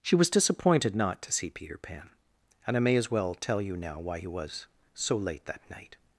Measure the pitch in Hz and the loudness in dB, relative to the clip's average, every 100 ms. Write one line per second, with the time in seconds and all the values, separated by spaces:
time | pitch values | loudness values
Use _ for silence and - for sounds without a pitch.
0 | - 180 170 208 - - 180 160 113 104 | 4 6 6 4 2 2 4 4 2 0
1 | 98 92 - - 82 - 80 82 - 82 | 0 -2 -6 -6 -6 -10 -14 -14 -12 -14
2 | - _ _ _ _ _ - 120 123 123 | -16 _ _ _ _ _ -2 2 4 4
3 | 113 113 90 87 - 107 98 90 85 76 | 2 -2 -2 -4 -2 -2 -2 -6 -8 -8
4 | 87 85 90 87 76 - - _ _ - | -8 -8 -8 -8 -8 -12 -16 _ _ -8
5 | - 117 95 78 - - _ - - - | -2 0 0 -6 -10 -12 _ -18 -18 -20
6 | _ | _